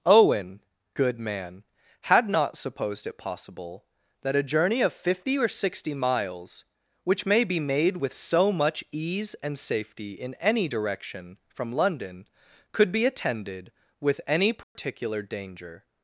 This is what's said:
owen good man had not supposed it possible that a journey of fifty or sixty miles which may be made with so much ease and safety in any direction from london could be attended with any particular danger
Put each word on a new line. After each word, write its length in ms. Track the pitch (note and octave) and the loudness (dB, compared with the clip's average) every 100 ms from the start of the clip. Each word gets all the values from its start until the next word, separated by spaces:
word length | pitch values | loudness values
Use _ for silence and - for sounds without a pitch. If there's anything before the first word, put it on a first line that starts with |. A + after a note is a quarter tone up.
owen 580 | E3+ A3 F#3 A2+ F2+ F#2+ _ _ _ | 8 8 8 4 -2 -14 _ _ _
good 240 | - B2+ A#2 | 0 0 0
man 440 | A2 G2+ F2+ F#2 _ _ _ _ | -4 -4 -8 -12 _ _ _ _
had 240 | - G3 A3 | 4 4 6
not 300 | F3+ C3+ - | 0 0 -2
supposed 480 | C3 - G#2+ G#2 | -8 -4 -4 -4
it 140 | G2 - | -10 -8
possible 680 | G2 F2+ - F#2 F2 F2+ _ _ _ _ | -8 -8 -10 -12 -12 -14 _ _ _ _
that 120 | C3+ | 0
a 80 | C#3 | 0
journey 380 | C#3 D#3 F3+ B3 | 2 2 2 2
of 120 | G3+ | 0
fifty 440 | - F3 F#3 C4 C#4 | 0 -2 0 0 0
or 100 | A#3 | 0
sixty 460 | - F#3+ - D#3 | 0 -2 -2 -6
miles 720 | C#3 B2+ B2 G2 F2+ F2+ - _ _ _ _ | -2 0 0 -2 -6 -12 -18 _ _ _ _
which 240 | - F#3+ F#3+ | -2 0 2
may 160 | G#3+ | 2
be 160 | G#3+ F3+ | 2 0
made 380 | C#3+ C#3 E3+ | 0 2 2
with 180 | F#3 C3+ | 0 -4
so 400 | - - E3 G3+ | -2 2 4 4
much 320 | F3+ D3 - - | 4 0 -2 -10
ease 420 | D#3 D#3+ F#3+ G#3 - | -8 -4 -4 -6 -8
and 160 | D3 C#3+ | -6 -4
safety 540 | - A2+ G2+ - G#2 | -2 -2 -4 -10 -12
in 220 | G2 B2+ | -10 -12
any 340 | - F#3+ A#3 E3 | -2 0 0 0
direction 720 | A#2 G#2 G2 - F#2+ F2 F#2+ _ | -2 -2 -4 -8 -12 -14 -20 _
from 240 | - A#2 | -8 -6
london 540 | B2+ F#3+ D3 F#2+ F2+ G2+ _ _ - _ | 0 0 -2 -10 -12 -20 _ _ -20 _
could 180 | - G#3 | 2 2
be 140 | G#3+ A#3+ | 4 0
attended 680 | - D3+ A2+ F#2+ F#2 F2+ _ _ _ | 0 -4 -4 -6 -10 -14 _ _ _
with 200 | C#3+ C#3 - | -2 0 -2
any 240 | D#3+ G3+ | 2 2
particular 720 | A3+ - - C#3+ - A#2 G#2+ | 0 -12 -8 -8 -6 -4 -4
danger 640 | G2+ G#2 F#2+ F2+ F2 E2+ _ _ | -6 -8 -8 -12 -16 -16 _ _